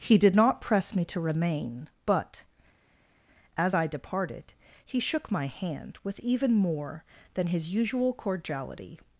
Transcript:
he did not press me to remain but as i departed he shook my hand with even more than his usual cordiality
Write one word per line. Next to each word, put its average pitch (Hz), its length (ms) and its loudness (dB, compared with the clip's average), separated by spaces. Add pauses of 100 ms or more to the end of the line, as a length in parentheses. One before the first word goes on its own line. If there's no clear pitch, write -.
he 220 140 8
did 185 160 8
not 220 280 4
press - 340 0
me 175 100 2
to - 140 -8
remain 156 680 -2 (200)
but - 360 0 (1120)
as 185 200 2
i 160 120 4
departed - 680 -6 (320)
he 254 140 -2
shook - 300 -2
my 147 180 0
hand 135 540 -8
with 196 180 -8
even 240 340 0
more 160 500 0 (300)
than 175 140 0
his 170 260 -2
usual 247 400 0
cordiality 143 840 -6 (220)